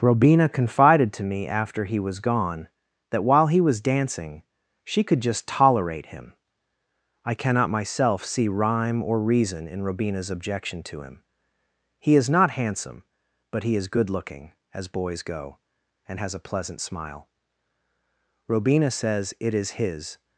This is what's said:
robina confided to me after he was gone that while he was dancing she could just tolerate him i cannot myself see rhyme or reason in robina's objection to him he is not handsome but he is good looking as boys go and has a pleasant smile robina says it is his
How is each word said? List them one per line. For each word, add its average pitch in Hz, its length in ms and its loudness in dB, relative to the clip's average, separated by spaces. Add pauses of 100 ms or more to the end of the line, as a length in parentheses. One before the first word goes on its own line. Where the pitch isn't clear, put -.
robina 139 480 6
confided 135 640 4
to - 100 -8
me 98 240 -4
after 107 380 -2
he 107 140 -2
was 95 200 -4
gone 95 480 -2 (440)
that 101 120 0
while 143 240 6
he 170 140 4
was 143 180 2
dancing 117 640 -4 (420)
she - 200 0
could 156 180 2
just 117 260 -2
tolerate 92 600 2
him 60 260 -16 (920)
i 120 120 -2
cannot 123 340 2
myself 107 560 0
see 117 220 -2
rhyme 113 560 0
or 110 180 0
reason 107 460 0
in 95 160 -8
robina's 98 480 -4
objection 92 520 -6
to 73 200 -12
him 67 180 -18 (760)
he 151 160 4
is 131 160 4
not 175 200 4
handsome 101 520 -6 (480)
but 113 100 -4
he 113 140 -2
is 95 120 -2
good 113 220 0
looking 85 440 -8 (200)
as 95 140 -8
boys 90 340 -6
go 73 380 -10 (480)
and 95 120 -8
has 98 160 -6
a 92 80 -10
pleasant 92 400 -8
smile 78 460 -10 (1200)
robina 127 460 2
says 104 480 -2
it 113 120 -2
is 101 200 -2
his 82 460 -6 (180)